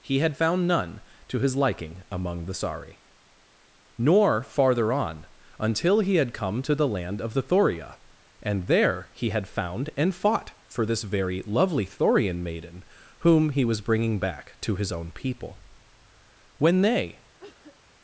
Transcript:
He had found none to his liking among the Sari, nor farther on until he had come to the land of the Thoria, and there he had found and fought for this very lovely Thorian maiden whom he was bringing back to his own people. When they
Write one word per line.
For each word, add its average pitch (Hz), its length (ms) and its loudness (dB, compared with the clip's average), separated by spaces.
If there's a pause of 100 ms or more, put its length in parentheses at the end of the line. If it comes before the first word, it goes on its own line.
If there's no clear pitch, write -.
He 135 180 0
had 151 160 0
found 175 360 2
none 95 320 0 (260)
to 120 140 -2
his 131 160 0
liking 95 540 -2
among 87 340 -4
the 92 100 -6
Sari, - 460 -8 (1000)
nor 143 460 4
farther 123 480 2
on 82 340 -4 (320)
until 113 400 2
he 196 160 2
had 131 180 2
come 110 300 -4
to 147 140 0
the 147 100 2
land 95 340 -4
of 110 140 -6
the 135 80 0
Thoria, 127 560 0 (420)
and 101 280 -2
there 143 440 2
he 113 180 -4
had 98 180 -4
found 87 480 -6
and 175 180 0
fought - 380 -2 (120)
for 113 220 -4
this 113 160 -2
very 95 400 -2
lovely 131 420 0
Thorian 104 600 0
maiden 85 400 -10 (340)
whom 156 300 4
he 139 160 2
was 113 160 0
bringing 113 400 0
back 90 400 -8
to 101 160 -2
his 98 160 -4
own 82 180 -8
people. - 540 -8 (960)
When 175 220 4
they 190 420 0 (800)